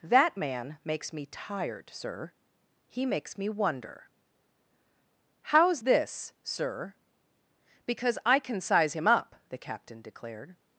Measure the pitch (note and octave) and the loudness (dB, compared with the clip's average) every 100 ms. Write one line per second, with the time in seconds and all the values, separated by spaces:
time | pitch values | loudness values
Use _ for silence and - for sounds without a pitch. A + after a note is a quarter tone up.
0 | D#3+ B3 D#4+ - D3 B2+ B2 D#3 D#3+ D#3 | 6 6 6 0 -4 -4 -8 -8 -4 -4
1 | - D#3 C#3 - - G3+ D3 G#2 - - | -4 -10 -10 -12 -10 -4 -4 -6 -14 -10
2 | A#2 F2+ D#3+ _ _ _ _ _ _ - | -8 -6 -10 _ _ _ _ _ _ -4
3 | C4 F3 - - G3+ G#3 G3 C3+ - - | -2 -2 -4 -6 -6 0 0 0 -10 -16
4 | - _ _ _ _ _ _ _ _ _ | -20 _ _ _ _ _ _ _ _ _
5 | _ _ _ _ - D4+ F4+ D4+ A3+ G3 | _ _ _ _ 4 6 6 4 4 4
6 | G#2 - - _ - - C#3 G#2 F#3 _ | 2 -8 -14 _ -12 -4 -4 -4 -10 _
7 | _ _ _ _ _ _ _ _ - A#3 | _ _ _ _ _ _ _ _ -6 -2
8 | B3 A3 A#3 C4+ - G#3 - F#3+ D#3 D#3+ | -2 0 2 2 2 -6 2 4 4 2
9 | F3 A#3 - - _ B2+ - A2 - A2+ | 4 4 2 -20 _ -12 -8 -10 -10 -14
10 | A2 - A#2+ A2 D3 F3+ _ | -14 -12 -12 -12 -14 -20 _